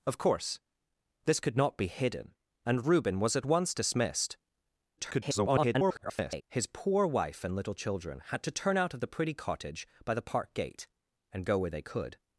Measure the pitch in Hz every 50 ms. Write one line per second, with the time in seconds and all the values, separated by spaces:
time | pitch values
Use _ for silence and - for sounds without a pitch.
0 | _ 135 120 - - 190 107 80 - - - - _ _ _ _ _ _ _ _
1 | _ _ _ _ _ - 156 - - 147 110 127 139 143 - - 104 90 - -
2 | 131 123 - - - - _ _ _ _ _ _ _ 120 123 123 117 151 175 165
3 | - - 92 95 107 113 - 139 123 135 156 175 185 175 - - 110 - - 120
4 | 120 82 - - - - - _ _ _ _ _ _ _ _ _ _ _ _ _
5 | - - - 139 113 - - 196 208 - 135 131 - 120 110 - 185 190 170 -
6 | - - - - 92 - - 76 _ _ - 127 110 - - - - 196 190 202
7 | 202 170 139 110 82 76 78 - - 90 92 98 95 110 98 - - 113 98 92
8 | 85 82 67 65 - - - - - 160 - - - 196 196 190 180 175 - 123
9 | 123 - - - 160 160 147 - - - 82 - - 71 76 - - _ _ _
10 | - - 113 117 - - - 123 - _ _ - 92 65 - - - _ _ _
11 | _ _ _ _ _ _ - 98 87 98 104 95 92 85 78 76 - - - 117
12 | 76 62 - _ _ _ _